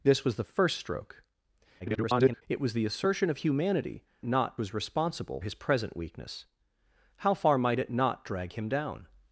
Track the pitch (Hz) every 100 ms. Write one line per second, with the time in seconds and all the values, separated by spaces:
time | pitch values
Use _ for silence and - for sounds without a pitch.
0 | 135 135 135 110 107 - 180 - - 87
1 | - - _ _ _ _ _ _ 95 110
2 | 113 123 131 120 - - 131 113 107 -
3 | 190 190 180 143 160 139 185 185 - -
4 | _ _ 120 127 123 - 104 107 - 156
5 | 165 - - 67 98 - - 131 107 -
6 | 82 - - - - _ _ _ _ _
7 | _ _ 196 196 160 135 123 120 - 120
8 | 131 - - 95 90 - 107 139 147 67
9 | 90 - _